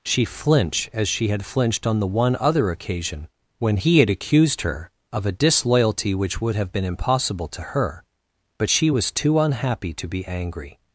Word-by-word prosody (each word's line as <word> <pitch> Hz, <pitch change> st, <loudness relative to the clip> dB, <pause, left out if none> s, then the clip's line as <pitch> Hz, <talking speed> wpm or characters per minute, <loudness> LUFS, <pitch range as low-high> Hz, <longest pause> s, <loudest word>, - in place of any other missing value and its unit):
She 125 Hz, -, +1 dB
flinch 150 Hz, +5 st, +1 dB
as 110 Hz, -3 st, -1 dB
she 110 Hz, +5 st, 0 dB
had 105 Hz, -1 st, -3 dB
flinched 115 Hz, -2 st, -1 dB
on 110 Hz, -1 st, +1 dB
the 100 Hz, -, -1 dB
one 120 Hz, +6 st, +1 dB
other 145 Hz, -, +2 dB
occasion 85 Hz, -3 st, -6 dB, 0.3 s
when 110 Hz, -3 st, +1 dB
he 160 Hz, -, +4 dB
had 115 Hz, -, +6 dB
accused 150 Hz, -, +3 dB
her -, -, -6 dB, 0.2 s
of 110 Hz, -1 st, -5 dB
a 100 Hz, -, 0 dB
disloyalty 120 Hz, -, +3 dB
which 95 Hz, +1 st, -3 dB
would 115 Hz, -1 st, -1 dB
have 100 Hz, -3 st, -3 dB
been 95 Hz, -1 st, -3 dB
impossible 95 Hz, -, -1 dB
to -, -, -10 dB
her, -, -, -4 dB, 0.5 s
but 110 Hz, -, -1 dB
she 160 Hz, -1 st, +4 dB
was 110 Hz, -, +1 dB
too 155 Hz, +1 st, +2 dB
unhappy 125 Hz, -, -1 dB
to 90 Hz, -, -8 dB
be 95 Hz, +2 st, -6 dB
angry. 85 Hz, -5 st, -9 dB
110 Hz, 185 wpm, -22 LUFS, 95-130 Hz, 0.5 s, had